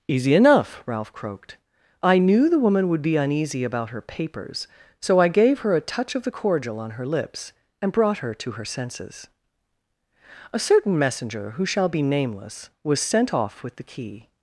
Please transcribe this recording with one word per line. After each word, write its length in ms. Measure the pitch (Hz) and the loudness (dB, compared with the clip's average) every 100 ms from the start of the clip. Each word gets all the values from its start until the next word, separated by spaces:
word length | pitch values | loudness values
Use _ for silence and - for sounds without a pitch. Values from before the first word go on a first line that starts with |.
| - | -2
"Easy 260 | 131 131 | -2 4
enough," 500 | 160 269 262 113 - | 6 8 6 2 -10
Ralph 280 | - 113 107 | -8 -8 -8
croaked. 440 | - 107 98 - - _ _ _ _ | -10 -10 -10 -16 -20 _ _ _ _
"I 160 | 185 185 | 4 6
knew 320 | 185 214 311 | 6 6 4
the 100 | 330 | 4
woman 300 | 226 196 185 | 4 2 2
would 120 | 160 | 0
be 140 | 151 | 0
uneasy 480 | 156 139 147 156 139 | 0 0 0 -2 -4
about 280 | 120 120 113 | -4 -4 -6
her 100 | 120 | -10
papers, 680 | - - 160 - - - - _ _ _ | -10 -8 -8 -8 -10 -10 -12 _ _ _
so 200 | - 185 | 2 4
I 80 | 175 | 4
gave 320 | 175 233 277 | 6 4 4
her 160 | 220 | 0
a 60 | 165 | 0
touch 340 | - - 254 | -2 -6 -4
of 80 | 262 | -4
the 80 | 247 | -6
cordial 500 | - 208 165 120 110 | -4 -2 -2 -2 -8
on 120 | 110 | -10
her 140 | 110 | -8
lips 480 | 127 156 - - - _ _ _ | -4 -4 -4 -10 -18 _ _ _
and 120 | 202 | -2
brought 260 | 226 214 208 | 0 0 0
her 140 | 120 | -6
to 180 | 110 - | -8 -10
her 120 | 113 | -10
senses. 600 | 107 - 123 - - - - _ _ _ _ _ _ _ _ _ _ - - | -10 -8 -10 -10 -14 -16 -20 _ _ _ _ _ _ _ _ _ _ -20 -10
A 60 | 233 | -8
certain 380 | - 415 214 165 | 4 4 4 2
messenger 540 | 135 - 120 107 104 | 0 -2 -8 -8 -10
who 140 | 117 | -6
shall 240 | 185 - 185 | -4 0 0
be 120 | 160 | 0
nameless 680 | 139 143 131 101 104 - - _ | 0 0 -2 -6 -14 -16 -20 _
was 180 | 156 139 | -2 -2
sent 320 | - 214 247 | 0 0 2
off 300 | 143 104 - | 0 -2 -6
with 120 | 120 | -14
the 80 | - | -14
key. 460 | - - 110 101 _ _ | -16 -12 -12 -14 _ _